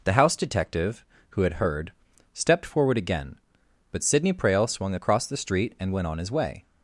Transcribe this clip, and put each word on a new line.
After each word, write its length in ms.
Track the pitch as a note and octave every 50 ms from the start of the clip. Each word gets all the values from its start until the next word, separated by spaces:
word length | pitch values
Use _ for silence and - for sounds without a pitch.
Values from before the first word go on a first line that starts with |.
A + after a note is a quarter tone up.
| _
The 100 | F#2 F#2+
house 220 | B2+ C#3+ E3 -
detective, 680 | - F#3 C3+ - G2 D#2+ - - E2+ E2 G2+ A#2 - _ _ _ _ _ _
who 120 | - G#2 F#2
had 100 | F2 E2
heard, 380 | - A2 F2 D2+ D2 E2 - _ _ _ _ _ _ _ _ _
stepped 320 | - - - E3 - -
forward 320 | - - D#3 C#3+ C3 B2+
again, 380 | - F2+ - F#2+ D2+ C#2 C2+ - - _ _ _ _ _ _ _ _ _ _
but 120 | - F2 -
Sidney 300 | - - D3 E3 F#3+ F3+
Prale 340 | F#3 - G#2 F#2+ G2 A2
swung 280 | B2 - - G2 G2 F#2+
across 320 | F2+ - - G#2 A#2 -
the 100 | - -
street 380 | - - - G2 F#2 A2 A#2+ - -
and 140 | F#2 F#2+
went 160 | F#2+ F#2+ F2 E2
on 100 | D#2 E2
his 140 | F2 F#2+
way. 320 | B2 D#3 B2 D2+ A1+ - _ _ _ _